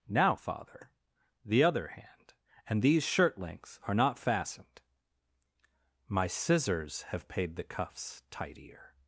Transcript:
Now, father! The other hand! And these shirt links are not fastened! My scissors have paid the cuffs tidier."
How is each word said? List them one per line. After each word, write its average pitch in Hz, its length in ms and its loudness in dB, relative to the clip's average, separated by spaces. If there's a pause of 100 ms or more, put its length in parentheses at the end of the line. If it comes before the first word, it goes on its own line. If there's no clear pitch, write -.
Now, 147 280 2
father! - 600 -10 (520)
The 113 180 4
other 131 260 2
hand! - 460 -20 (320)
And 107 160 2
these 151 200 6
shirt 170 360 2
links - 480 -12
are 101 80 0
not 123 240 2
fastened! - 640 -4 (1300)
My 92 200 0
scissors 90 760 -2
have - 260 -8
paid 85 280 -4
the 87 60 -6
cuffs - 680 -8
tidier." - 640 -14 (120)